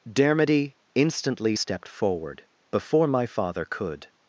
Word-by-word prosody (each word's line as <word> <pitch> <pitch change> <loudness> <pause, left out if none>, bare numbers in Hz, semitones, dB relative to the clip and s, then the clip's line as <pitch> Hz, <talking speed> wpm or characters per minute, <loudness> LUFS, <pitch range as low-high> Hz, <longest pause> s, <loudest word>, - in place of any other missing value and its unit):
Dermody 145 +1 +3 0.2
instantly 130 -6 +1
stepped 110 - -3
forward. - - -3 0.3
Before 160 +1 +3
my 130 -3 +1
father 90 -6 -4
could - - -7
140 Hz, 110 wpm, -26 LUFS, 120-150 Hz, 0.3 s, Dermody